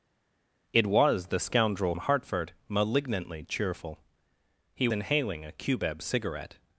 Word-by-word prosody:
It 115 -2 +7
was 95 -2 +4
the 90 - -1
scoundrel 100 -7 +2
Hartford, 90 - -1 0.2
malignantly 105 - -1
cheerful. - - -4 0.7
He 125 - +1
inhaling 105 - 0
a 75 - -12
cubeb - - -2
cigarette. - - -3
100 Hz, 105 wpm, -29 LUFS, 90-115 Hz, 0.7 s, It